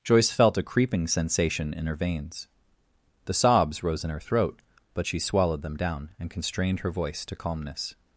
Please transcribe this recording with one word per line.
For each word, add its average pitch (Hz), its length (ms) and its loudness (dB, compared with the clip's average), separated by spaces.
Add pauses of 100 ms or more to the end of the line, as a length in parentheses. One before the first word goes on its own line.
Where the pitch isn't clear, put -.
Joyce 117 280 6
felt - 260 4
a 92 60 -2
creeping 101 440 0
sensation 80 640 0
in 80 140 -6
her 80 80 -2
veins, 80 520 -6 (760)
the - 80 -4
sobs 92 500 4
rose 80 200 -2
in 82 60 -4
her 78 100 -6
throat, 110 420 0 (320)
but 92 140 -4
she - 140 -4
swallowed 85 420 0
them 78 160 -6
down 80 420 -2
and 85 120 -6
constrained 92 500 -2
her 90 100 -2
voice 82 360 -4
to - 100 -10
calmness. 78 600 -8 (200)